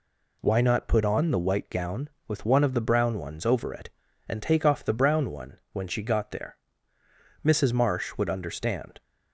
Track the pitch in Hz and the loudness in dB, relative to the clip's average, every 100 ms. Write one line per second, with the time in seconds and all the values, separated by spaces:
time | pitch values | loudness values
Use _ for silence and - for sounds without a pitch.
0 | _ _ _ _ 98 110 123 123 - 113 | _ _ _ _ 0 2 2 2 2 2
1 | 104 107 165 104 90 101 - - 87 101 | 4 2 2 0 2 0 -2 -6 -4 -6
2 | 151 _ - 107 110 135 143 127 113 120 | -8 _ -8 -6 2 2 4 0 2 2
3 | 120 107 73 78 113 123 69 - - _ | 2 -2 -6 -4 0 0 0 -8 -14 _
4 | _ _ - 110 - 160 156 143 - 113 | _ _ -6 -6 0 2 2 0 -2 0
5 | 139 156 120 73 65 - _ 98 95 - | 2 2 -2 -6 -12 -16 _ -8 -6 -6
6 | 110 107 104 - - - _ _ _ _ | -2 -2 -2 -10 -10 -16 _ _ _ _
7 | _ _ _ _ 151 151 131 123 117 90 | _ _ _ _ 2 4 2 4 2 2
8 | - - 95 95 85 - 117 90 - - | -4 -2 -2 -2 -6 -4 -4 -4 -8 -18
9 | _ _ _ | _ _ _